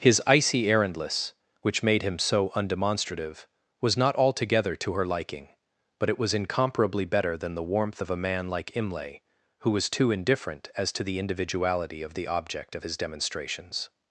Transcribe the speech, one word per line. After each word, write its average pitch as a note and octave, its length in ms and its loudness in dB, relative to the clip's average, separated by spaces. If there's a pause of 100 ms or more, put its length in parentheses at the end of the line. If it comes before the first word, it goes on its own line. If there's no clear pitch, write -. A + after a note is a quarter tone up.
His A#2+ 240 8
'icy C3+ 380 4
errandless/' G2 680 0 (280)
which - 220 0
made G#2+ 180 4
him G2 160 -2
so G2 380 2
undemonstrative, F#2+ 920 -2 (360)
was A2 140 2
not B2+ 200 4
altogether A2 600 2
to - 160 -4
her F#2 120 0
liking, E2 440 -6 (500)
but G#2 100 2
it G#2+ 80 2
was G#2+ 160 0
incomparably G#2 720 0
better F2+ 320 0
than F2 160 -4
the E2+ 80 -4
warmth G#2 400 -2
of F#2 100 -4
a F2+ 140 -2
man F#2 240 -2
like F2+ 300 -6
Imlay, D#2+ 420 -6 (380)
who - 140 0
was G2+ 180 0
too C3 200 2
indifferent F#2 680 -2
as G2 160 -2
to - 100 -6
the F#2+ 160 -4
individuality F2+ 840 -2
of D#2 120 -10
the F2+ 140 -6
object E2 480 -6
of E2+ 100 -10
his E2 120 -6
demonstrations. D#2 920 -8 (220)